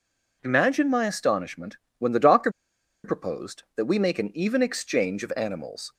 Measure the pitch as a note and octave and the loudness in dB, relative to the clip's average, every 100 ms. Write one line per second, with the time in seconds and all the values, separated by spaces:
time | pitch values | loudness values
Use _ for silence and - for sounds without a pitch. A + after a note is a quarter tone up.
0 | _ _ _ _ B2+ B2+ G#3+ C#4 C#4+ B3 | _ _ _ _ 0 2 2 2 0 0
1 | A3 - B2+ G2+ E2+ - F2+ - _ _ | -2 0 0 0 -4 -12 -14 -16 _ _
2 | B2 A#2 D3 G#3+ A#3+ - _ _ _ _ | 0 6 6 6 4 -6 _ _ _ _
3 | - - G2 D2 D2+ - _ - A2+ G#3 | -8 -6 -4 -8 -10 -16 _ -6 0 2
4 | F#3+ E3+ G#2 D#3 G3 B3+ B3 - - C3 | 2 0 -4 -4 -2 0 0 -4 -2 0
5 | F#2 G2+ A#2 - A2 F2 B1+ G#1 - | 0 -4 -6 -4 -4 -6 -10 -12 -16